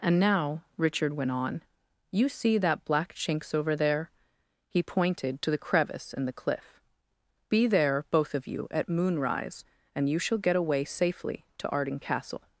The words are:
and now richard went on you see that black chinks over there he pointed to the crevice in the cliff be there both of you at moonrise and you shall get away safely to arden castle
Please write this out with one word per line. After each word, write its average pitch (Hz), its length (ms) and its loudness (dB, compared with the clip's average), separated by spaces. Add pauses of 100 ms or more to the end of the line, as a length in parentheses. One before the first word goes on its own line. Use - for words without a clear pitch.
and 175 180 4
now 165 460 2 (120)
richard 156 360 0
went 135 180 0
on 127 300 -2 (480)
you 220 180 2
see 226 300 0
that 180 280 2
black 156 280 0
chinks - 400 -4
over 151 220 0
there 151 340 0 (580)
he - 140 0
pointed 170 600 0
to 160 100 0
the 151 60 0
crevice - 560 0
in 135 120 -2
the 127 80 -2
cliff - 480 -6 (680)
be 226 180 2
there 151 420 2
both 156 240 2
of 135 140 -4
you - 240 -6
at - 180 -2
moonrise 165 760 -2 (300)
and 143 160 0
you 151 80 0
shall 226 200 0
get 180 180 2
away 151 300 0
safely - 600 -4 (140)
to - 100 -4
arden 143 300 -2
castle - 420 -4 (180)